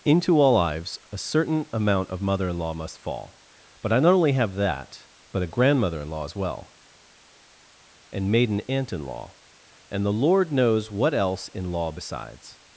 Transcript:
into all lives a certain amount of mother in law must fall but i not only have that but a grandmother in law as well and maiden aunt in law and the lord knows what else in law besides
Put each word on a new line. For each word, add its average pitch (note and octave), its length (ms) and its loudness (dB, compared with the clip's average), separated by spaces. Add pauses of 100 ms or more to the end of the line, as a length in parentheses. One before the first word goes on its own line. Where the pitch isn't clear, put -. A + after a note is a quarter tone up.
into D#3+ 380 4
all C3+ 120 6
lives E2+ 440 0 (140)
a G#2 60 -8
certain D#3 540 -2
amount G#2 380 0
of F#2 140 -6
mother F#2+ 260 0
in F2 80 -2
law E2 160 -4
must D#2+ 260 -8
fall - 460 -10 (360)
but G2+ 100 -2
i A#2 80 4
not E3 140 6
only E3+ 180 4
have A#2 240 0
that E2 520 -4 (260)
but F#2 100 0
a F2 40 -2
grandmother G#2+ 560 2
in D2+ 60 -8
law D#2 160 -6
as D2 120 -10
well F#2 400 -6 (1400)
and G2 180 -2
maiden A2 380 2
aunt C3+ 240 -4
in D2+ 140 -8
law A#1 300 -12 (540)
and G2 140 -2
the G#2 80 0
lord D#3+ 400 2
knows A2 380 2
what C3 240 0
else F#2+ 340 -2
in F#2 160 -8
law E2+ 280 -4
besides A#1 680 -14 (180)